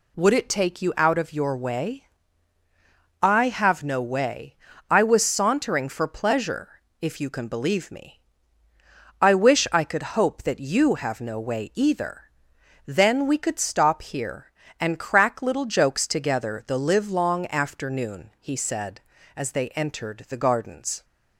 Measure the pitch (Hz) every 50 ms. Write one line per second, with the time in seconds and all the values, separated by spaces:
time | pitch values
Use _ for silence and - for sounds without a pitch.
0 | _ _ _ 170 165 196 233 254 - - - 208 190 180 - - 185 180 - -
1 | 160 160 165 165 160 - 151 147 143 139 135 123 127 127 120 120 147 208 262 269
2 | _ _ _ _ _ _ _ _ _ _ _ _ _ _ _ _ _ _ _ _
3 | _ _ _ _ - 190 208 220 247 254 220 - 214 196 180 - 143 143 135 127
4 | 123 120 127 135 139 120 113 - 139 139 _ _ _ - - - _ _ 165 196
5 | 214 220 233 214 - - - - 196 214 262 285 - - 175 143 131 139 - -
6 | 160 151 - - - 208 240 277 220 175 - - - _ - _ _ _ _ _
7 | - 160 - - 147 131 - 135 120 113 117 117 120 165 208 185 - - - -
8 | - - _ _ _ _ _ _ _ _ _ _ _ _ _ _ _ _ _ -
9 | - - _ _ 180 196 196 190 196 247 285 - - - - 170 151 _ - 151
10 | - - - 220 202 151 - - - 156 127 123 135 131 165 247 311 285 185 127
11 | - 113 113 - 120 117 110 110 113 123 117 110 107 - _ - 269 302 294 -
12 | 95 67 - - - _ _ _ _ _ _ _ _ _ _ _ _ - 139 165
13 | 196 214 240 269 285 277 294 302 - 330 320 - - - - - 156 151 160 -
14 | - - - 143 117 95 - - - _ _ _ _ - - _ 156 165 165 160
15 | - - - 196 196 233 - - 262 247 254 269 285 226 - 185 151 135 135 -
16 | - - - 160 139 147 135 127 120 110 107 107 - - 135 131 139 151 185 214
17 | 208 208 190 180 175 175 175 175 180 - - 151 143 139 - - 147 135 131 131
18 | 123 107 101 90 - - _ _ _ - 139 123 - - 123 107 104 98 98 -
19 | _ _ _ _ - _ _ 147 143 131 - 143 127 - - 156 151 151 - -
20 | 120 110 104 110 120 _ 131 120 139 131 123 117 - - 80 73 - - - -
21 | _ _ _ _ _ _ _